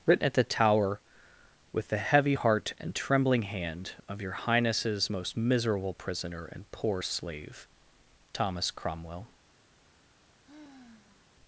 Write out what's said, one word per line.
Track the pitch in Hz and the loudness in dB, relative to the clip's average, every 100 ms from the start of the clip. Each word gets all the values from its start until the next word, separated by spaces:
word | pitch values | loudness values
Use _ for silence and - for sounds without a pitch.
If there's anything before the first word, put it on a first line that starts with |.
| - | 4
Written | 180 | 4
at | 139 | 4
the | - | 2
Tower, | 120 - 110 107 98 101 _ - - - - _ _ | 2 4 6 6 2 -2 _ -20 -20 -20 -20 _ _
with | - - | -6 -2
the | 104 | -4
heavy | - 147 143 | 4 4 4
heart | 135 117 107 - - | 2 4 2 0 -8
and | - | -8
trembling | - - 135 131 127 | -6 0 2 4 2
hand | 101 95 85 80 95 - - | 0 -4 -6 -6 -10 -14 -12
of | 101 | -8
your | 98 | -8
highness's | 92 - 120 117 113 117 104 - | -6 2 4 4 0 -2 -2 -2
most | 101 90 - | -4 -4 -2
miserable | 117 127 117 101 95 | 2 2 2 0 -2
prisoner | 90 - 90 87 85 82 | -6 -6 -6 -6 -8 -10
and | - - | -12 -14
poor | - 113 92 | -4 -2 -2
slave, | - - 85 78 - - - _ _ _ _ _ _ | -4 -6 -6 -8 -10 -16 -20 _ _ _ _ _ _
Thomas | - 104 87 - | -4 -2 -2 -6
Cromwell." | - 87 82 82 87 113 _ _ _ _ _ _ _ _ _ _ _ _ 294 294 269 240 226 202 202 _ _ | -6 -6 -6 -10 -12 -14 _ _ _ _ _ _ _ _ _ _ _ _ -20 -20 -20 -20 -20 _ _ _ _